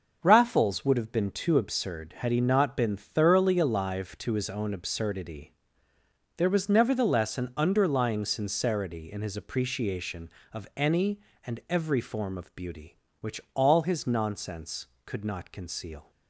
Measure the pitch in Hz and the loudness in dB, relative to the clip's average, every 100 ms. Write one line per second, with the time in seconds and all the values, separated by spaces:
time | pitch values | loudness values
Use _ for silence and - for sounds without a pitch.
0 | _ _ 170 220 233 156 107 95 135 123 | _ _ 6 8 8 4 2 2 2 2
1 | 110 117 101 - - 151 101 - 98 82 | 2 0 0 -2 2 2 2 -6 -4 -8
2 | 78 - 120 120 123 131 143 131 113 98 | -10 -6 0 2 4 4 2 0 -2 -2
3 | - - 160 185 190 180 151 104 98 95 | -2 2 6 6 4 2 2 0 -2 -4
4 | 95 - - 107 98 101 107 95 - - | -6 -8 -2 -2 -2 -4 -4 -4 -6 -4
5 | 107 95 85 76 71 _ _ _ _ _ | -4 -4 -8 -10 -14 _ _ _ _ _
6 | _ _ _ - 180 196 196 208 233 254 | _ _ _ -2 0 2 4 4 4 2
7 | 226 123 107 - 123 127 160 196 185 135 | 2 2 2 -2 -6 0 0 2 2 2
8 | 120 107 101 - 104 - 123 107 92 82 | 0 0 -2 -4 -4 -2 0 0 -4 -8
9 | 82 104 107 98 - 131 127 - 107 92 | -10 -6 -6 -6 -6 -4 -4 -2 -2 -2
10 | - 85 82 - _ 110 95 - 147 170 | -6 -10 -14 -18 _ -12 -12 -2 0 2
11 | 196 202 _ _ - 117 - 175 156 135 | 0 -4 _ _ -10 -10 -4 -4 0 0
12 | - 110 98 95 - - 87 80 76 _ | 0 -6 -4 -6 -10 -10 -8 -10 -14 _
13 | _ _ 110 - _ - 135 165 160 170 | _ _ -10 -10 _ 0 4 4 2 -4
14 | - 117 107 101 - 82 78 - - _ | -2 0 -2 -4 -10 -10 -10 -12 -14 _
15 | - 107 104 98 - - 87 - 85 76 | -12 -8 -6 -8 -10 -12 -10 -10 -10 -14
16 | - _ | -16 _